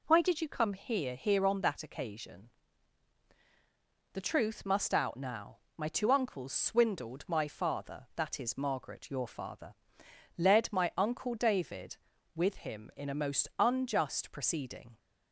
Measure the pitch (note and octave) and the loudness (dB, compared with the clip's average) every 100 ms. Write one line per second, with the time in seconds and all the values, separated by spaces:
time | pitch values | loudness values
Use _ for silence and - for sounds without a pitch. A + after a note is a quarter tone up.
0 | - E4 E4+ E4 D#4 - G#3+ F#3+ - A3 | 6 6 6 0 -2 0 0 -2 -4 -2
1 | C3 B2+ A3 G3 G3 G3 F3+ - D3+ - | -2 -2 2 4 4 2 0 -2 -10 -6
2 | B2 G#2 - F2 A2+ _ _ _ _ _ | -6 -6 -12 -14 -18 _ _ _ _ _
3 | _ _ _ _ _ _ _ _ _ _ | _ _ _ _ _ _ _ _ _ _
4 | _ F#3+ - D#4+ A3 G#3+ G3 G3 - E3+ | _ -8 0 2 2 -2 0 0 2 2
5 | C3 B2 C3+ A2+ A2 A2+ _ - D#3 - | 2 -2 -6 -6 -10 -16 _ -6 -4 0
6 | G#3 C4+ C4 - B2+ - - A#3 A3+ F#3+ | 4 4 2 -6 -8 -6 2 4 4 2
7 | A#2 C3+ - D#3+ D3+ - F3 A#2+ - E2+ | -6 -8 -2 -2 -2 -2 0 0 -4 -12
8 | - - D#3 - A#2+ - C#3 C3 - G#2 | -10 -6 -4 -4 -6 -2 0 0 -4 -12
9 | - C3+ A#2+ - G2 G#2+ - - _ - | -4 -4 -2 -4 -8 -8 -12 -14 _ -20
10 | - - - - F3+ G#3 A3 F#3+ F3 - | -20 -20 -16 0 6 6 4 0 0 2
11 | G#3+ B3 B3+ A#3 A#3+ G3 E3 F#2+ G2 - | 0 0 -4 2 2 2 0 -8 -10 -14
12 | _ _ _ D#3 F3+ - C3+ G#2+ G#2+ - | _ _ _ 0 0 0 -8 -8 -10 -6
13 | C#3+ C#3+ C#3+ D3 - - A3+ C4 B3+ G3 | -4 -2 0 -2 -4 2 2 4 2 2
14 | D3+ - - - - D#3+ B2+ G2 A#2 A#2 | 2 -2 -8 -4 -2 -2 -4 -10 -14 -20
15 | _ _ _ | _ _ _